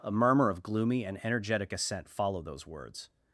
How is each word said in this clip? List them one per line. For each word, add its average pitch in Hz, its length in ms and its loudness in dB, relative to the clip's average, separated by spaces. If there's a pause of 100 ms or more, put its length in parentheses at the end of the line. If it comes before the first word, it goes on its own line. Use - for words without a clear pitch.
A 107 80 -4
murmur 120 380 6
of 87 140 -4
gloomy 113 420 0
and 95 180 -8
energetic 110 480 0
assent 95 380 -4
followed 98 380 -2
those 71 200 -10
words. 69 440 -14 (240)